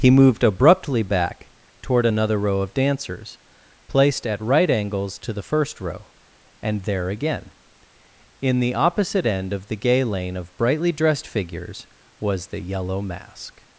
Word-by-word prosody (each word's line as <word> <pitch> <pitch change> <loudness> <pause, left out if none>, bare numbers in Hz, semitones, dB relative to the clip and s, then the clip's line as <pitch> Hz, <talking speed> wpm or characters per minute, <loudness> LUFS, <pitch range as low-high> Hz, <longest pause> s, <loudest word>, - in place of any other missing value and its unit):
He 130 - +8
moved 130 -2 +7
abruptly 130 - +5
back, 95 -3 -2 0.3
toward 120 -2 +3
another 110 -1 +2
row 100 -1 0
of 95 0 -5
dancers, 140 +1 -2 0.5
placed 135 -1 +3
at 105 -2 -2
right 140 +10 +3
angles 100 -2 -1
to 115 - -6
the 100 - -6
first 150 -1 -2
row; 85 -3 -8 0.6
and 105 -2 -3
there 95 -3 -2
again; 145 +10 -4 0.9
in 130 -2 +1
the 125 0 +1
opposite 175 - +1
end 95 -3 -1
of 100 0 -6
the 110 - -4
gay 125 +5 +2
lane 95 -4 -4
of 90 0 -11
brightly 155 - +1
dressed 155 -1 +1
figures, 90 -4 -7 0.3
was 100 -3 -3
the 100 0 -8
Yellow 95 +1 -4
Mask. 95 -2 -11
110 Hz, 155 wpm, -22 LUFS, 95-135 Hz, 0.9 s, He